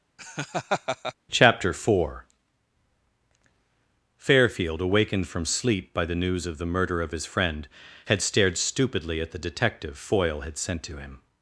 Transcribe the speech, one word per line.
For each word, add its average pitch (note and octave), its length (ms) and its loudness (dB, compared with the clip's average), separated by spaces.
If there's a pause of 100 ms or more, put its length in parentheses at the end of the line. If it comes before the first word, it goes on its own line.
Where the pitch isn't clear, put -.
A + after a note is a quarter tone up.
(1300)
CHAPTER A2+ 420 6
four E2 540 0 (1900)
Fairfield, G#2 640 4
awakened F#2+ 480 2
from E2+ 180 -4
sleep G2+ 480 -2
by F2 100 0
the E2+ 120 -2
news F2+ 280 0
of E2 140 -6
the E2+ 80 -6
murder F2 340 0
of E2 120 -4
his D#2+ 120 -8
friend, D#2+ 440 -2 (380)
had G#2+ 160 4
stared F#2+ 360 2
stupidly E2 600 -2
at D#2+ 120 -6
the F2 60 -12
detective E2 600 -4
Foyle E2+ 440 0
had D#2+ 160 -10
sent F2 260 -6
to D#2+ 120 -14
him. C2+ 240 -14 (220)